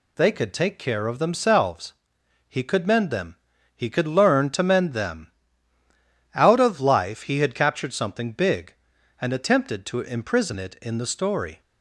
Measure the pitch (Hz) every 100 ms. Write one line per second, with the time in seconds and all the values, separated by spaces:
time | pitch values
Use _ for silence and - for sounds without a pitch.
0 | _ - 175 202 110 - 175 - - 107
1 | 110 127 160 170 220 208 95 82 - _
2 | _ _ _ _ _ 131 123 190 175 226
3 | 185 113 85 - _ _ _ _ 120 170
4 | 156 160 202 135 143 139 185 190 180 117
5 | 98 80 80 _ _ _ _ _ _ _
6 | _ _ _ 131 160 233 247 160 135 117
7 | 92 110 - 139 143 - 151 - 143 -
8 | 110 - 117 110 190 101 85 _ _ _
9 | _ _ 127 131 - 262 262 104 - 120
10 | - 120 - 240 190 98 95 - 117 113
11 | 120 - 190 190 85 - _ _